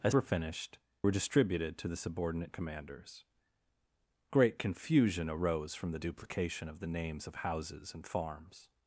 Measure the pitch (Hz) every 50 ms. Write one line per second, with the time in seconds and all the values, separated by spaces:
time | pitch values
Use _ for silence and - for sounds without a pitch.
0 | - 104 131 135 - - - 85 80 80 78 - - - - _ _ _ _ _
1 | - 101 95 101 - - - 143 123 92 92 82 82 78 76 - - 95 82 -
2 | - 90 82 92 85 82 82 82 85 - - - 85 78 76 76 73 71 69 67
3 | - - - - - _ _ _ _ _ _ _ _ _ _ _ _ _ _ _
4 | _ _ _ _ _ _ - 139 127 113 - - - 104 90 - - - 160 147
5 | 120 104 87 85 82 78 78 80 87 85 82 78 76 78 - - - 87 80 78
6 | 80 87 80 - - - - 101 90 82 - - 82 80 78 85 95 82 82 85
7 | 82 80 78 76 - 80 - - - 87 82 80 80 80 80 - - - - 82
8 | 78 - - 98 82 80 76 76 80 90 - - - _ _ _ _